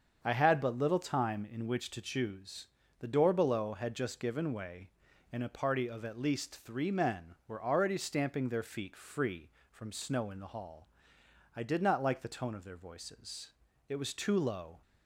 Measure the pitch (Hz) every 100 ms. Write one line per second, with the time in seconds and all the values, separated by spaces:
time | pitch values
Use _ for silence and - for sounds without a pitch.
0 | _ _ 117 120 160 156 135 120 147 175
1 | - 143 113 107 104 113 113 120 - -
2 | - 135 113 95 98 - - _ _ _
3 | 117 139 165 180 151 117 107 101 120 113
4 | 123 - 120 123 160 110 92 87 95 _
5 | _ _ _ 120 123 - 135 131 120 113
6 | 113 110 143 139 - - - 117 170 190
7 | 151 95 82 90 - 107 117 156 196 190
8 | - 151 143 143 131 117 110 - 95 -
9 | - - 127 87 76 _ _ - 110 -
10 | - 131 107 95 98 113 90 80 - _
11 | _ - - - _ 117 113 165 196 139
12 | 135 127 - - 123 104 92 87 90 85
13 | - - - - - _ _ _ _ 139
14 | 139 - - 202 135 98 82 85 _ _